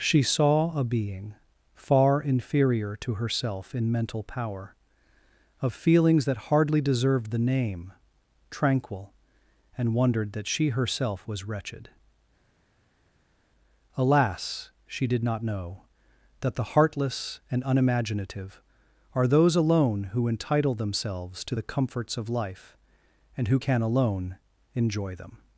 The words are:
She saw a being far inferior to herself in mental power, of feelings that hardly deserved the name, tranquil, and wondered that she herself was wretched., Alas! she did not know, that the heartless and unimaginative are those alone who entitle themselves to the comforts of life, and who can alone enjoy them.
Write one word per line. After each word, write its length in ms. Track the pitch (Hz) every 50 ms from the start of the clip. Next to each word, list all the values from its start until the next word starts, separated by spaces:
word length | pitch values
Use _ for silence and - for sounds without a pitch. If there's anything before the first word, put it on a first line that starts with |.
She 220 | - - - 151 127
saw 520 | - - - 151 147 147 156 160 170 160
a 80 | 147
being 520 | 131 117 123 113 104 101 98 95 101 104 - _ _ _ _ _ _ _ _
far 480 | - - - 143 131 135 139 139 147
inferior 720 | 143 147 131 123 - - - 143 139 127 120 113 104 101 104 -
to 140 | - - 113
herself 600 | 95 117 110 - - - 113 98 95 95 - -
in 160 | 123 113 113
mental 320 | 117 117 110 - - 110 104
power, 500 | - - 127 120 110 98 95 98 - _ _ _ _ _ _ _ _ _ _ _ _ _ _ _ _ _ _
of 140 | - 127 -
feelings 500 | - - 165 165 170 165 165 160 156 123
that 240 | 139 131 110 - -
hardly 320 | 156 151 156 147 156 151
deserved 520 | 135 139 135 120 127 135 135 127 113 107
the 60 | 117 113
name, 540 | 117 123 131 135 123 110 95 87 85 95 - _ _ _ _ _ _ _ _ _ _ _
tranquil, 600 | - - 151 139 135 131 - - 104 92 95 - _ _ _ _ _ _ _ _ _ _ _ _ _
and 180 | - 120 117 113
wondered 380 | 120 127 123 113 113 107 104
that 160 | 101 107 101 -
she 220 | - - 156 147
herself 580 | 113 127 127 110 - - 135 113 101 95 - -
was 160 | 107 95 95
wretched., 460 | 104 110 101 - - - - 113 - _ _ _ _ _ _ _ _ _ _ _ _ _ _ _ _ _ _ _ _ _ _ _ _ _ _ _ _ _ _ _ _ _ _ _ _ _ _ _ _ _
Alas! 760 | - 131 131 143 147 131 104 87 - - - - - - - _ _ _
she 200 | _ - - 135
did 140 | 117 123 117
not 220 | 113 120 113 110 113
know, 380 | 110 104 95 90 85 95 - _ _ _ _ _ _ _ _ _ _ _ _
that 160 | - 127 -
the 160 | - 113 -
heartless 680 | - 151 156 151 - 139 139 131 - - - - - - _ _
and 120 | 127 123 127
unimaginative 960 | 135 131 135 127 127 123 120 117 107 110 101 98 - - 101 95 95 - - _ _ _ _ _ _ _ _ _ _ -
are 140 | 131 127
those 300 | 123 135 151 165 175 160
alone 540 | 175 160 160 165 165 147 120 107 101 98 92 98
who 160 | 123 120 117
entitle 460 | 113 107 - - 147 151 143 139 123
themselves 680 | 104 110 104 98 - - 110 95 90 90 90 92 - -
to 120 | - 123
the 100 | 113 -
comforts 560 | - - 139 135 123 - 123 113 - - 123
of 100 | 107 113
life, 480 | 120 120 107 95 92 - - - _ _ _ _ _ _ _ _ _ _ _ _ _
and 120 | - 123
who 120 | 95 131
can 260 | 131 - - 127 117
alone 540 | 113 110 117 131 131 110 98 95 92 92 92 - _ _ _ _ _ _ _
enjoy 400 | 127 120 113 101 107 98 95 92
them. 240 | 87 87 - - - _ _ _